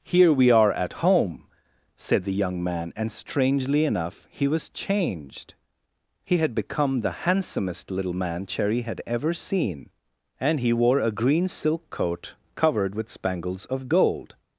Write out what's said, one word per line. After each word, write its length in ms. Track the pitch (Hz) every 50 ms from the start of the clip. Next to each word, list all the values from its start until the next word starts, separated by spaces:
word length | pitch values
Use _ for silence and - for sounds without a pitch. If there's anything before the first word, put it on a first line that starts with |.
| _
"Here 300 | - - 180 180 170 151
we 160 | 131 127 123
are 220 | 117 113 110 104
at 300 | - - 92 87 - - -
home!" 400 | 180 196 160 113 90 78 - - _ _ _ _ _ _ _ _ _ _
said 280 | _ - - 127 101 90
the 100 | 98 95
young 300 | 98 98 92 92 87 87
man 280 | 90 87 85 82 85 -
and 160 | 107 110 113
strangely 760 | - - - - - 143 131 135 139 139 131 135 143 147 156
enough 400 | 147 110 90 82 87 - - - _
he 160 | _ - 139
was 240 | 139 151 165 - -
changed! 840 | _ - - - 196 208 185 127 95 80 73 67 - - - - - _ _ _ _ _ _ _ _ _ _ _ _ _ _
He 160 | - 180 165
had 160 | 160 143 113
become 460 | 110 101 _ - - 147 135 135 127
the 260 | 101 95 87 - -
handsomest 640 | 170 185 196 185 - - 123 98 92 85 - - -
little 240 | 95 95 92 92 87
man 320 | 92 92 87 85 87 98
Cherry 340 | - - - 107 104 113 123
had 180 | 113 120 95 - -
ever 260 | - 120 120 135 160
seen, 600 | 170 - - - 196 190 147 101 82 71 64 - _ _ _ _ _ _ _ _ _ _
and 200 | 127 143 165 139
he 140 | 117 120 117
wore 260 | 117 120 120 131 139
a 120 | 110 117
green 360 | 107 98 113 131 147 165 180
silk 400 | 185 - - - 156 160 165 _ _
coat 420 | - - 95 87 85 - - - - _ _ _ _
covered 400 | - - 160 131 110 98 95 101
with 140 | 107 110 -
spangles 560 | - - - 95 92 87 82 90 92 95 -
of 240 | - 135 135 135 123
gold. 460 | 156 185 170 110 82 73 62 - - _ _ _ _